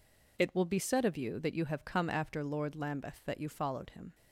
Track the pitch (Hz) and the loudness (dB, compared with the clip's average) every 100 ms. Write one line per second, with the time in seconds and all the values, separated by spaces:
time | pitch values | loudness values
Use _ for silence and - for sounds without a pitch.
0 | - - - - 175 185 175 196 - 262 | -20 -20 -20 0 2 4 2 2 4 4
1 | 240 151 117 - 156 160 147 151 - 185 | 4 2 -2 0 0 0 0 -2 0 0
2 | 170 156 156 156 147 147 147 151 147 143 | 2 0 -2 -4 -2 0 -2 -2 -2 -2
3 | - - - - 151 - 143 123 - 123 | -4 -8 -6 -4 -6 -2 -2 -2 -8 -12
4 | - - _ | -16 -16 _